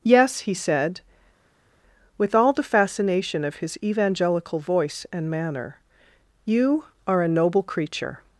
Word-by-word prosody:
"Yes," 250 +2 +6
he 200 -4 -3
said, 165 -1 -1 1.2
with 205 +1 0
all 235 +5 +7
the 295 +1 -2
fascination 195 - +1
of 145 - -5
his 165 -1 -7
evangelical 185 -6 0
voice 155 -1 -2
and 160 -3 -5
manner, 160 -6 -6 0.7
"you 260 +7 +2 0.2
are 185 -2 +3
a 170 - +1
noble 170 +4 +3
creature! 160 -5 -6
180 Hz, 130 wpm, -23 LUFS, 165-215 Hz, 1.2 s, all